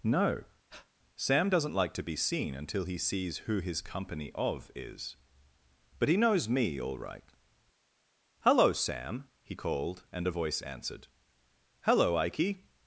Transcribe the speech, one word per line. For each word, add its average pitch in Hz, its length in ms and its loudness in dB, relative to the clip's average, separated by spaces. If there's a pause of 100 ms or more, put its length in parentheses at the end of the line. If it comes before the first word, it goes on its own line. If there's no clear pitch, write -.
"No, 131 420 2 (720)
Sam 160 320 2
doesn't 151 260 2
like 92 200 2
to - 80 -2
be 80 140 -4
seen 101 380 -2
until 76 300 -2
he 90 120 -2
sees 92 420 -2
who 107 200 -2
his 85 220 -2
company 78 540 -6
of 87 400 -2
is. 58 420 -10 (800)
But 123 100 4
he 180 80 4
knows 202 320 2
me 104 320 0
all 65 160 -2
right. 50 280 -10 (1160)
Hello, 226 320 6
Sam!" 78 560 -6 (140)
he - 120 -8
called 82 560 -2
and 87 160 -4
a 90 40 2
voice 80 340 -2
answered: 62 460 -10 (760)
"Hello, 135 340 4
Ikey!" 151 520 0 (180)